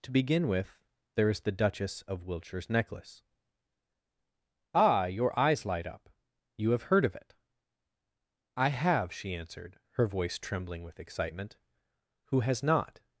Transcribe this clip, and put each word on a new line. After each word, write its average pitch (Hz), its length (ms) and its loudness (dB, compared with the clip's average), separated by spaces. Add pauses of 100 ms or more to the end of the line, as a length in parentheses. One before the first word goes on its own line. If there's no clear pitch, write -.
To - 80 -12
begin 135 360 2
with, 95 340 -2 (340)
there 107 140 4
is 107 120 -2
the 107 100 0
Duchess 98 520 -2
of 92 200 -6
Wiltshire's 87 480 -8
necklace. 113 500 -2 (1500)
Ah, 156 320 6
your 101 320 -2
eyes 147 260 2
light 87 220 -4
up; - 240 -12 (480)
you 107 140 2
have 120 120 2
heard 190 220 4
of 104 100 -2
it?" - 200 -18 (1200)
"I 131 120 2
have," 135 440 0
she 95 220 -8
answered, 90 420 -12 (200)
her 120 100 4
voice 92 320 -2
trembling 87 420 -6
with 82 180 -14
excitement. 85 580 -6 (760)
"Who 135 80 2
has 123 240 0
not?" 147 380 0 (180)